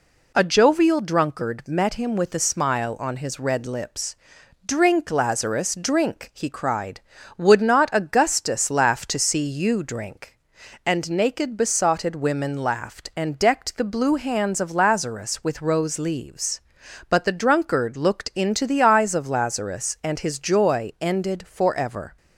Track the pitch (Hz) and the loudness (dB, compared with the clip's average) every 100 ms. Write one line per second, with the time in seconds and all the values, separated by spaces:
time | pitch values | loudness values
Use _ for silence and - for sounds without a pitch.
0 | _ _ _ - 185 208 247 311 330 320 | _ _ _ 0 2 6 6 6 2 2
1 | 185 165 151 - 117 117 - 165 202 226 | 2 2 2 -2 -4 -4 -4 0 0 -2
2 | 240 214 175 165 - - 139 123 117 110 | -4 -2 -2 -2 -4 0 0 0 -2 -4
3 | 131 127 139 127 131 131 123 123 - - | -6 -6 -8 -4 -2 -2 -2 -8 -8 -8
4 | - - _ - _ _ - 285 349 349 | -10 -12 _ -20 _ _ -6 2 4 4
5 | - 147 120 117 110 110 175 180 175 311 | 0 0 2 0 0 -2 -2 -4 0 2
6 | 277 - - - 147 - 139 113 98 - | 0 -4 -18 -8 -8 -4 -2 -2 -4 -12
7 | _ - - - 180 208 220 226 208 208 | _ -20 -20 0 6 6 6 4 2 0
8 | 165 233 311 - - 113 - 139 127 123 | 0 2 2 0 -4 -4 0 2 2 2
9 | - 143 - 156 147 139 196 226 147 120 | -4 -4 -2 -2 -4 -2 0 0 -4 -8
10 | 101 - - _ _ _ - - - 175 | -10 -14 -20 _ _ _ -20 -8 -2 -2
11 | 160 175 233 262 294 214 233 - 175 160 | -2 0 0 0 -6 -2 -2 2 0 0
12 | 170 165 143 143 139 143 131 117 - - | -4 -2 -2 -2 -4 -2 -2 -4 -8 -16
13 | - - 156 143 214 359 - - 214 226 | -14 -6 -6 2 2 2 -6 -6 -4 -2
14 | 262 302 254 233 202 190 175 170 196 220 | 0 0 -2 -2 -2 -2 -4 2 2 2
15 | 120 110 101 - 160 151 156 160 156 151 | -2 -8 -8 -4 -4 -2 0 0 -2 -4
16 | 160 147 - - - - _ _ - - | -4 -4 -8 -8 -8 -8 _ _ -20 -20
17 | - 180 202 180 233 302 320 147 120 135 | 0 0 0 0 2 2 2 0 0 0
18 | 165 202 - - 190 208 262 277 240 220 | 0 0 -8 -2 -2 0 -2 4 6 6
19 | 214 175 139 131 120 - 104 92 - - | 4 -2 -2 0 0 -2 -6 -6 -8 -6
20 | 156 151 165 139 - 196 196 127 113 _ | -6 -4 -4 -6 0 2 4 2 -4 _
21 | 170 190 185 185 180 - 185 180 123 117 | -2 -2 -2 -6 -10 0 0 0 -6 -6
22 | 80 _ _ | -12 _ _